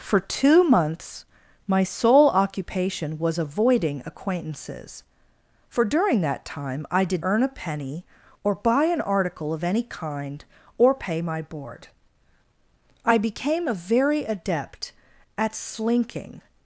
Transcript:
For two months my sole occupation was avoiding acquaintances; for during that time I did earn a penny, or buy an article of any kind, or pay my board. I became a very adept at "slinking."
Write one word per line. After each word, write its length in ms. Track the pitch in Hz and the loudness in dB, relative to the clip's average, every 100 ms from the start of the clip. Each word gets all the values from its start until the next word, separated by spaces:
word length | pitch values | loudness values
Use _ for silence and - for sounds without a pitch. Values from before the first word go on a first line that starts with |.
For 180 | - 196 | 2 0
two 440 | - - 277 330 | 0 2 6 6
months 600 | 349 202 156 165 - - - _ _ _ - | 6 4 4 -4 -12 -18 -20 _ _ _ 0
my 160 | 190 | 0
sole 460 | 185 - 226 269 294 | 0 2 6 8 8
occupation 840 | 190 196 - - 190 180 - 151 156 | 4 0 -4 -6 -4 -4 -4 -6 -2
was 200 | 165 160 | -2 -2
avoiding 640 | 147 151 240 247 165 143 | -4 0 2 4 0 -4
acquaintances; 1000 | - - - 180 156 147 - - - - _ _ _ _ _ _ _ | -10 -8 -6 -4 -6 -10 -12 -12 -14 -20 _ _ _ _ _ _ _
for 160 | - | -2
during 340 | 220 294 403 226 | 0 2 2 2
that 220 | 156 131 | 0 -4
time 420 | - - 139 135 151 | -8 -10 -6 -6 -2
I 160 | 185 | -2
did 200 | 185 180 | 0 -2
earn 180 | 185 214 | 0 0
a 60 | 262 | 0
penny, 580 | - - 151 135 156 - _ - _ | -4 -8 -6 -6 -8 -12 _ -20 _
or 100 | 208 | -4
buy 320 | 196 233 240 320 | 0 0 2 2
an 160 | 330 | 0
article 520 | - 196 180 - 151 | 0 0 0 -4 -6
of 100 | 160 | -2
any 180 | 175 214 | 0 -2
kind, 600 | 240 - 160 143 143 143 - - - - | -4 -10 -8 -6 -8 -10 -14 -20 -20 2
or 160 | 247 | 2
pay 280 | 262 - 165 | 4 -4 -4
my 200 | 170 160 | -2 -6
board. 460 | 156 156 131 - - _ _ _ _ _ _ _ _ _ _ _ 233 | -6 -10 -12 -14 -20 _ _ _ _ _ _ _ _ _ _ _ 2
I 120 | 233 | 2
became 500 | 220 214 269 330 339 | 0 -4 -2 0 -2
a 60 | |
very 500 | 190 175 233 277 302 247 | -4 0 2 2 0 -2
adept 680 | 208 - 160 - - - _ _ _ _ - | -6 -2 -4 -6 -12 -16 _ _ _ _ -4
at 180 | - - | -4 -4
"slinking." 880 | - - 220 240 233 - - 156 _ _ | -12 -4 0 2 0 -6 -12 -18 _ _